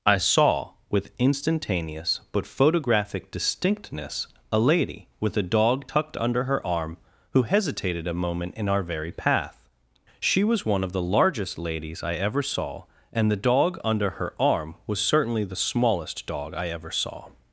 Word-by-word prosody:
I 105 -1 +7
saw, 95 - +4 0.2
with 100 -1 -1
instantaneous 125 - 0
but - - -1
photographic 135 -9 +2
distinctness, 205 +3 -2 0.3
a 110 - +3
lady, 150 +10 +2
with 110 0 -1
a 105 - +3
dog 115 +8 +2
tucked 150 +3 -1
under 120 +2 0
her 135 +1 -1
arm, 85 -2 -2 0.4
who 130 - +5
hesitated 110 - 0
a 85 - -1
moment 85 0 -3
in 105 -3 -3
our 100 0 +2
very 85 -2 -5
path. 65 - -1 0.5
She 195 +2 +4
was 225 -2 +1
one 100 -3 +1
of 90 - -7
the 95 - -1
largest 100 - +2
ladies 80 -1 -5
I 85 - -2
ever 100 +10 0
saw 140 - -4 0.3
and 110 -1 +2
the 105 +1 -1
dog 140 +8 +3
under 105 -3 +1
her - - -6
arm 80 +1 +1
was 105 -1 -1
certainly 115 -1 +3
the 95 -2 -7
smallest 115 -3 0
dog 70 +2 -6
I 85 0 -3
ever 80 -1 -8
saw. - - -3
105 Hz, 165 wpm, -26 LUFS, 85-130 Hz, 0.5 s, I